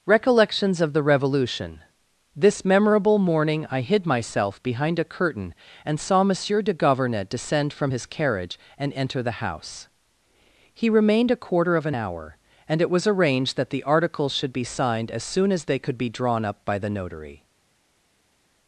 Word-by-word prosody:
RECOLLECTIONS 215 -4 +4
OF 160 -3 +1
THE 155 -1 +2
REVOLUTION 135 - 0 0.5
This 205 +7 +3
memorable 210 +2 +5
morning 155 -4 +1
I 130 0 -2
hid 205 +6 0
myself 115 - -2
behind 145 +7 -2
a 165 - +1
curtain 110 - -4 0.3
and 150 0 -3
saw 190 -1 +3
Monsieur 200 +3 0
de 215 0 0
Gouvernet 130 - 0
descend 145 +5 -2
from 145 -3 -3
his 125 -3 -4
carriage 100 - -3 0.2
and 140 0 -4
enter 135 -1 -4
the 120 -5 -5
house. - - -8 0.8
He 230 -1 -1
remained 220 +3 +4
a 245 - +3
quarter 175 -1 +1
of 160 -1 -2
an 150 - -2
hour, 85 - -7 0.3
and 155 +3 0
it 170 - +1
was 180 +1 +1
arranged 145 -11 +2
that 135 -4 -3
the 135 -2 -5
articles 155 -2 +1
should 145 -3 -2
be 125 -1 -4
signed 115 -3 -3
as 115 0 -6
soon 190 - 0
as 170 -5 -2
they 145 -4 0
could 140 0 -6
be 125 0 -4
drawn 115 0 -2
up 100 0 -7
by 100 -1 -2
the 105 - -5
notary. 80 -7 -10
145 Hz, 175 wpm, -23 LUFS, 120-180 Hz, 0.8 s, memorable